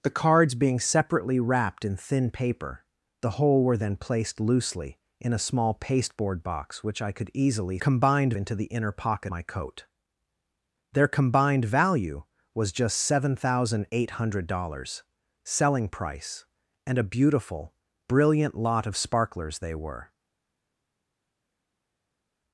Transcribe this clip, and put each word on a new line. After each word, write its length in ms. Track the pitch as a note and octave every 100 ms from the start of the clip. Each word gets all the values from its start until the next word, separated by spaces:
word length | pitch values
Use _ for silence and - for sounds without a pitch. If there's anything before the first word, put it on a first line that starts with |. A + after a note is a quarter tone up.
The 60 | C#3+
cards 460 | - D#3+ D#3+ D#3+
being 240 | A#2+ C3+ B2
separately 600 | - D#3+ - D#3+ F#2 B2+
wrapped 460 | A#2 B2+ G#2+ -
in 100 | G#2
thin 360 | F#2+ - C#3 B2
paper, 540 | - B2 A#2 C#2+ B1+ _ _ _ _
the 100 | A#2
whole 320 | G#2 D3 C3+
were 140 | B2+ A#2
then 200 | G#2+ G2
placed 420 | - A#2 A2+ -
loosely 580 | A2 B2+ - F2+ C#2+ - _ _
in 120 | B2
a 160 | A2+ -
small 280 | B2+ A2+
pasteboard 680 | G#2+ - C3 B2 - G2+ F2+
box 420 | F2+ D#2+ - -
which 200 | G#2+ -
I 80 | G#2
could 180 | - G2
easily 420 | A#2+ C#3 A2 F#2 F#2
combined 560 | D3 B2+ C3+ C#3+ C3+ G#2
into 180 | G2
the 120 | G#2 G#2+
inner 240 | A#2 G#2+
pocket 420 | - A#2 G#2+ G2
my 120 | E2+
coat. 440 | - G2 C#2 - - _ _ _ _ _ _ _ _ _ _
Their 160 | C#3 C#3+
combined 560 | - C3 C3+ C#3 C#3
value 600 | A2+ B2+ F#3 E3 E2+ C#2+ - _ _
was 200 | A2+ G#2+
just 240 | - A#2 -
seven 400 | - D3 C#3 C3
thousand 480 | C3+ B2+ A#2+ A2 G2+
eight 220 | A#2 A#2
hundred 360 | - A2+ G2+ E2+
dollars, 560 | F#2 F2 C#2 - - _ _ _ _
selling 440 | - - D3 C3+ G#2+
price, 560 | - E2 C#2+ - - _ _ _ _ -
and 120 | B2+
a 60 |
beautiful, 680 | G2+ A#2 C#3+ C#3+ - D#2+ D#2+ _ _ _ -
brilliant 480 | B2+ D3 D3+ D3+
lot 320 | F#2+ A#2 A2+ A2
of 120 | F#2+
sparklers 640 | - A#2 A2+ - D#2 D#2
they 160 | E2 D#2+
were. 360 | D#2 B1 - _ _ _ _ _ _ _ _ _ _ _ _ _ _ _ _ _ _ _ _ _ _ _ _